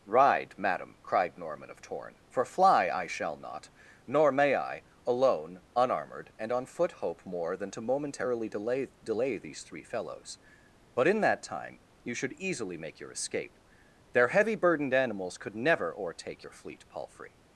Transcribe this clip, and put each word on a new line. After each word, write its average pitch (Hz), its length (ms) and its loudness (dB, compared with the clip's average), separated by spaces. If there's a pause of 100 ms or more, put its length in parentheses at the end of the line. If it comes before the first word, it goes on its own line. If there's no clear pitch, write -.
"Ride, 101 520 4
madam," 80 460 -4
cried 92 340 0
Norman 73 320 -10
of - 140 -20
Torn, 60 380 -12 (100)
"for 123 160 0
fly 143 440 4
I 87 160 -2
shall 82 300 -6
not, 67 340 -14 (380)
nor 143 240 6
may 139 240 4
I, 71 260 -4 (240)
alone, 92 580 0 (120)
unarmored, 82 640 0
and 113 160 -4
on 127 140 -2
foot - 360 -2
hope 85 220 -4
more 90 320 -4
than 98 140 -6
to 120 100 -12
momentarily 127 680 -2
delay 113 400 -4 (160)
delay 113 340 -2
these - 260 -14
three 73 200 -16
fellows, - 540 -10 (560)
but 123 120 2
in 208 140 4
that 127 240 2
time 62 380 -12 (200)
you 120 120 -8
should 127 180 -4
easily 120 460 -6
make 78 200 -12
your 67 140 -14
escape. - 480 -8 (540)
Their 123 140 6
heavy 208 280 4
burdened 147 380 2
animals 107 420 0
could 107 180 -10
never 110 400 2
o'ertake 85 520 -10
your - 100 -16
fleet - 360 -18
palfrey." - 500 -14 (160)